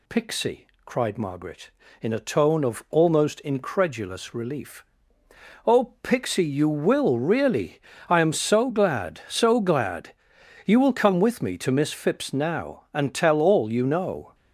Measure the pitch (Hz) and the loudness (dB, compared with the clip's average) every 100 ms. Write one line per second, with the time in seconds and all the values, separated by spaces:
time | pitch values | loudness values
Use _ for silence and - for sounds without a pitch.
0 | _ 233 226 - 113 73 _ _ - 135 | _ -4 -4 -8 -6 -8 _ _ -10 -4
1 | 113 104 98 90 90 - - _ - _ | -4 -4 -10 -10 -14 -16 -20 _ -20 _
2 | 117 110 - 160 151 160 131 104 - 156 | -6 -6 -2 2 2 2 -2 -4 -2 2
3 | 170 156 151 - 147 135 - - 180 113 | 4 4 2 -2 -6 -6 -4 -2 -2 -4
4 | 95 92 - 120 117 123 - - _ _ | -10 -10 -10 -10 -8 -10 -12 -20 _ _
5 | _ _ _ - - - - 240 240 _ | _ _ _ -20 -20 -4 4 4 2 _
6 | - 254 254 - 160 139 151 151 160 277 | -2 -2 0 -2 -2 0 0 2 2 2
7 | 240 117 139 247 277 143 82 - - - | 2 0 2 2 2 0 -4 -12 -20 -20
8 | - 170 160 156 - 214 262 214 196 127 | 0 2 2 0 2 2 2 2 0 0
9 | 85 - - - 233 240 185 147 101 85 | -6 -12 -10 0 2 2 2 0 -2 -6
10 | - _ _ _ - - - 233 269 240 | -12 _ _ _ -20 -8 2 4 4 4
11 | 208 180 226 233 107 90 - 131 151 - | 2 4 2 0 -6 -4 -2 0 -2 -2
12 | 190 - - 135 156 151 76 - _ 151 | -4 -4 -6 -4 -4 -4 -8 -16 _ -4
13 | 143 - 170 151 160 202 110 117 131 160 | -4 0 2 4 4 2 0 -2 0 -2
14 | 170 76 - _ _ | -4 -8 -12 _ _